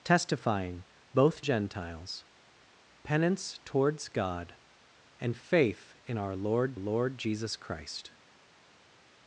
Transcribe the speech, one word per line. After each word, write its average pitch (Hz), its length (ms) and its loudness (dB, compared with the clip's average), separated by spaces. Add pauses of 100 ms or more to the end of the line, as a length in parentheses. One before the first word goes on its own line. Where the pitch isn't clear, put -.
Testifying 101 800 0 (300)
both 139 300 4
Gentiles 98 800 -4 (760)
penance 170 640 0
towards 143 440 2
God 90 460 -4 (640)
and 120 160 -2
faith - 600 2 (100)
in 117 140 -4
our 98 160 -4
Lord 117 420 0
Lord 117 400 -2
Jesus 107 400 -4
Christ. - 560 -12 (1120)